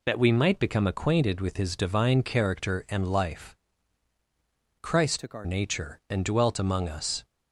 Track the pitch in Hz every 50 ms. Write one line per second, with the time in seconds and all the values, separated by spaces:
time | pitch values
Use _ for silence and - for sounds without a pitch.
0 | _ 123 110 117 123 120 117 117 139 185 202 - - 107 - 113 104 92 87 -
1 | - 151 160 170 139 104 90 90 95 90 - - 98 90 90 - 101 90 98 107
2 | 113 123 131 131 120 - - 123 110 95 92 - - 101 92 92 - - 104 101
3 | 92 90 95 98 92 85 76 - - - - _ _ _ _ _ _ _ _ _
4 | _ _ _ _ _ _ _ _ _ _ _ _ _ _ _ _ - - - 170
5 | 160 143 - - - - - 113 104 90 90 95 101 - - - 87 78 - _
6 | _ _ 104 95 92 104 107 113 120 117 - - 98 95 92 92 90 82 78 78
7 | - - - - - _ _ _ _ _